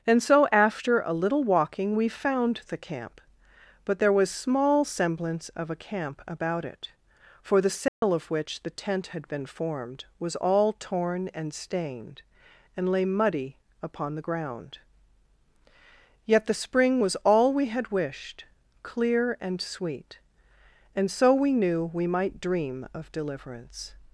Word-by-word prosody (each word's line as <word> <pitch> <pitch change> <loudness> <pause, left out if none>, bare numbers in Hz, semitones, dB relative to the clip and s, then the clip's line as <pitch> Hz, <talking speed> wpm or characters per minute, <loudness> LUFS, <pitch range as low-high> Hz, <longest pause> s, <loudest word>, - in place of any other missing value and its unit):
And 230 +1 +6
so, 285 +3 +7
after 215 +3 +5
a 165 - -3
little 200 - +1
walking, 195 - +1
we 225 +1 +2
found 240 0 -1
the - - -7
camp; - - -11 0.6
but 200 -1 -1
there 205 -2 +5
was 195 -2 +4
small 280 +2 +3
semblance 165 - -3
of 165 0 -8
a 165 - -4
camp 160 -5 -8
about 165 -1 -4
it; 130 - -11 0.5
for 200 -1 +4
the 195 - +2
sail 225 0 -1
of 170 -1 -2
which 155 -1 -4
the 170 - -7
tent 190 +2 -4
had 165 -4 -11
been 145 -2 -6
formed, 135 -3 -7
was 170 -1 -5
all 205 +4 +3
torn 180 -2 -4
and 155 -1 -7
stained, 145 - -7 0.5
and 185 0 -1
lay 185 0 +2
muddy 190 -10 0 0.3
upon 150 -2 -6
the 155 - -8
ground. 155 -8 -7 1.5
Yet 220 0 +4
the 220 - +1
spring 255 0 +3
was 190 -3 +1
all 225 +6 +6
we 280 0 +1
had 230 -2 -4
wished, 170 -8 -4 0.4
clear 235 0 0
and 185 -1 -5
sweet, 160 -11 -7 0.8
and 195 -1 0
so 255 +6 +6
we 275 +1 +3
knew 170 -8 +1
we 170 0 -2
might 180 +3 -1
dream 155 -9 -3
of 160 -2 -12
deliverance. 140 -6 -9
185 Hz, 150 wpm, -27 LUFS, 165-220 Hz, 1.5 s, so